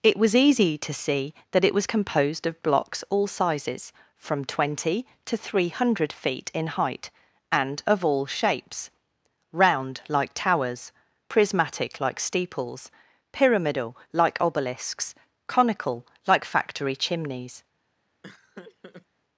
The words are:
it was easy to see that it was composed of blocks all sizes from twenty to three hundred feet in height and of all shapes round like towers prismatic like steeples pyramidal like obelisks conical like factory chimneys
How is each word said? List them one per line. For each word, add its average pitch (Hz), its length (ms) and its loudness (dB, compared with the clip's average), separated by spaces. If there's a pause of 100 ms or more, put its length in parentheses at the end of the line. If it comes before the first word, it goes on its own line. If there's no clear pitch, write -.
it 220 140 6
was 208 160 4
easy 233 460 4
to - 140 -8
see 143 400 -4 (180)
that 185 120 4
it - 120 2
was 202 100 2
composed 160 640 0
of 165 160 -6
blocks - 460 0
all 202 180 0
sizes 151 640 -2 (260)
from 143 280 -4
twenty 156 600 -2 (200)
to 233 120 -2
three 180 320 -2
hundred 202 440 0
feet - 420 -4
in 160 120 -2
height - 440 -4 (400)
and 139 340 0
of 190 200 2
all 143 200 2
shapes - 680 -4 (600)
round 143 560 2
like 139 280 0
towers 135 580 -2 (340)
prismatic 175 720 0
like 135 220 -2
steeples 131 680 -6 (420)
pyramidal 151 640 2 (160)
like 170 280 2
obelisks - 760 -4 (340)
conical 202 580 0 (200)
like 185 180 4
factory - 500 -2
chimneys 135 680 -6 (1700)